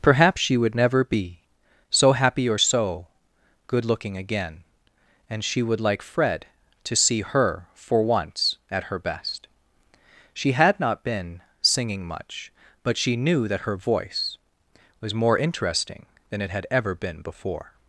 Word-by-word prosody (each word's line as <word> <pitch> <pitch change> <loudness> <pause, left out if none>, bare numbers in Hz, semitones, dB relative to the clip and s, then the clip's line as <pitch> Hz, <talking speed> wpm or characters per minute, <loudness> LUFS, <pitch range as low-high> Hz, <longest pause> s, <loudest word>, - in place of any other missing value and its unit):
Perhaps 165 +6 +6
she 130 - +3
would 115 -2 +1
never 125 +2 +4
be 90 -8 -4 0.5
so 135 0 +7
happy 130 -1 +2
or 110 - 0
so 95 -7 +2 0.6
good 120 -2 0
looking 110 -4 -3
again, 95 -4 -6 0.7
and 110 -1 -7
she 125 - 0
would 115 -1 -1
like 105 -2 0
Fred - - -1 0.4
to - - -5
see 115 -3 +5
her, 100 -5 0
for 115 -2 0
once, 115 0 +1 0.2
at - - -3
her - - -6
best. - - -6 0.9
She 135 -1 0
had 185 +8 +5
not - - -2
been 90 -7 -6 0.2
singing 105 -7 +3
much, 80 -3 -11 0.3
but - - 0
she 125 -2 +1
knew 130 -2 +1
that 100 -2 -3
her 105 -2 -4
voice 95 - -2 0.6
was 110 -1 -5
more 115 +1 +3
interesting 140 - -2 0.2
than 105 - -5
it 100 - -4
had 100 0 -6
ever 110 -8 +1
been 90 - -9
before. - - -9
110 Hz, 155 wpm, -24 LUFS, 100-125 Hz, 0.9 s, so